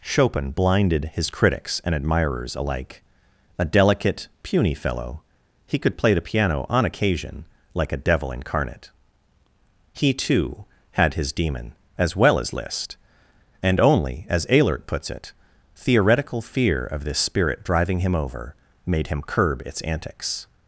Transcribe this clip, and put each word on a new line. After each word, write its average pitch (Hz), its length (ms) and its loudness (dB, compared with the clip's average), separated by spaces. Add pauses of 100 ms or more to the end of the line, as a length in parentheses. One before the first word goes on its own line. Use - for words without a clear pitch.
Chopin 73 500 0
blinded 92 600 2
his - 180 -4
critics - 540 0
and 87 100 0
admirers 73 640 -2
alike; 69 480 -8 (560)
a 90 60 2
delicate, 98 640 2 (140)
puny 117 300 2
fellow, 60 500 -6 (440)
he 151 100 -2
could - 200 0
play 110 160 4
the 87 80 4
piano 95 480 0
on 120 160 2
occasion 82 600 -2 (300)
like 82 160 0
a 71 120 -6
devil 73 280 2
incarnate. 62 600 -6 (1000)
He, 139 200 2
too, 95 520 -2 (280)
had 80 220 2
his 73 180 -4
demon 65 420 -4 (220)
as 87 180 0
well 104 240 4
as - 140 -6
Liszt, - 420 -10 (680)
and 92 200 2
only, 85 480 2
as 85 200 0
Ehlert 113 380 2
puts - 240 -6
it, - 220 -12 (420)
"theoretical 117 680 2
fear" 87 440 0
of 73 180 -6
this 73 160 -4
spirit - 460 -2
driving 87 340 0
him 92 160 2
over 67 400 -6 (320)
made 80 220 0
him 73 120 -4
curb 76 440 0
its - 160 -10
antics. - 680 -8 (220)